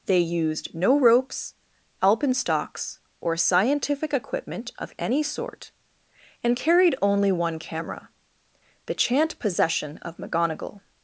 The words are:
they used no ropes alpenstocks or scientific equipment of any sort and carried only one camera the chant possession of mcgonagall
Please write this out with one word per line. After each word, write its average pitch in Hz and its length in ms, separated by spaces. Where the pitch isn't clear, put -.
they 185 140
used 165 540
no 202 260
ropes 254 540
alpenstocks 202 1000
or 165 180
scientific 277 760
equipment 226 680
of - 180
any 226 240
sort - 500
and 240 140
carried 349 460
only 202 300
one 165 280
camera - 500
the 147 80
chant 302 460
possession 165 600
of 165 160
mcgonagall 170 640